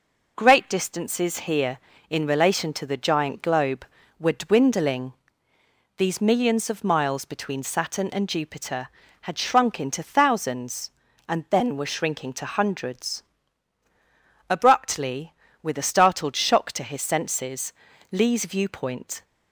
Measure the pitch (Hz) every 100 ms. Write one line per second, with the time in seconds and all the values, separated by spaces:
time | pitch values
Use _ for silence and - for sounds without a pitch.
0 | _ _ _ - 220 269 - 190 - 170
1 | 170 - 175 - - 151 131 127 _ _
2 | _ 160 147 147 175 196 160 151 139 135
3 | - 151 143 - 170 165 139 131 - _
4 | _ _ 160 - - 214 269 202 147 127
5 | 127 - _ _ _ _ _ _ _ -
6 | 190 - 208 240 240 226 - 214 196 160
7 | 143 139 - - - 135 - - 165 -
8 | 190 202 196 175 156 - - 127 131 _
9 | _ _ - 165 - 247 247 - 139 -
10 | - - 285 240 - 127 123 - - _
11 | _ _ - 165 147 185 240 139 143 -
12 | 160 147 131 - 139 - 208 180 127 127
13 | - - _ _ _ _ _ _ _ _
14 | _ _ _ _ _ 185 247 269 - -
15 | 135 127 160 _ _ _ 160 139 - -
16 | 185 - 147 - - 233 - - 135 135
17 | - 156 156 - 131 131 - _ _ _
18 | _ 185 233 233 180 190 196 - 131 127
19 | - - _ _ _